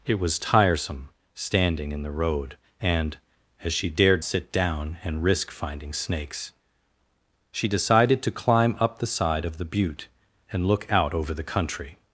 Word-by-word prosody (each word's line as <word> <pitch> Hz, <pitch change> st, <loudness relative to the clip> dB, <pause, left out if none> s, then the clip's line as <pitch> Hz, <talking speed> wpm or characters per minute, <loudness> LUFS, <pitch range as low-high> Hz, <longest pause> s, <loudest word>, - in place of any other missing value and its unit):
It 115 Hz, -, +2 dB
was 85 Hz, -4 st, 0 dB
tiresome 70 Hz, 0 st, +3 dB, 0.3 s
standing 85 Hz, -7 st, 0 dB
in 75 Hz, 0 st, -6 dB
the 75 Hz, 0 st, -7 dB
road, 75 Hz, -3 st, -3 dB, 0.2 s
and, 80 Hz, -3 st, 0 dB, 0.5 s
as 85 Hz, -, -2 dB
she 90 Hz, +2 st, 0 dB
dared 95 Hz, 0 st, +5 dB
sit -, -, -3 dB
down 80 Hz, -3 st, -1 dB
and 80 Hz, -1 st, -4 dB
risk 95 Hz, -1 st, +2 dB
finding 75 Hz, 0 st, -8 dB
snakes, 75 Hz, -2 st, -5 dB, 1.0 s
she 115 Hz, -, -1 dB
decided 115 Hz, +6 st, +5 dB
to -, -, 0 dB
climb 115 Hz, -2 st, +3 dB
up 115 Hz, 0 st, +1 dB
the 120 Hz, -, -2 dB
side 80 Hz, -8 st, 0 dB
of 80 Hz, -2 st, -6 dB
the 90 Hz, -, -5 dB
butte 85 Hz, -2 st, -3 dB, 0.4 s
and 90 Hz, -1 st, -1 dB
look 105 Hz, +1 st, +1 dB
out 95 Hz, -5 st, +3 dB
over 80 Hz, -1 st, -3 dB
the 80 Hz, -, -6 dB
country. -, -, -4 dB
85 Hz, 165 wpm, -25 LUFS, 80-100 Hz, 1.0 s, dared